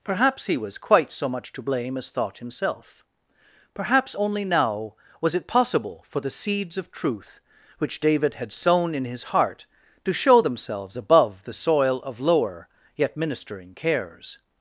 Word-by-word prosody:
Perhaps 255 +7 +1
he - - -1
was 105 -4 -5
quite - - +3
so 140 - +2
much 125 -1 -8
to 135 - -8
blame 130 0 -4
as 130 - -2
thought 100 - -5
himself. 120 +9 -3 0.7
Perhaps 265 0 +1
only 205 0 -2
now 110 - -1 0.3
was 165 +1 +1
it 180 - -3
possible 245 +1 +1
for 145 - -5
the 135 -1 -6
seeds 200 -1 +3
of 190 - -7
truth, 105 -9 -6 0.4
which - - -2
David 150 -1 +1
had 120 -5 -8
sown 175 +1 +6
in 130 -2 -4
his 125 0 -1
heart, - - -1 0.4
to 190 - -1
show 245 +3 +7
themselves 110 - -3
above 120 - +4
the - - -11
soil 135 -5 +3
of 130 -2 -11
lower, 135 - 0 0.3
yet - - -2
ministering 105 - -5
cares. 165 - -4
140 Hz, 165 wpm, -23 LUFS, 120-180 Hz, 0.7 s, show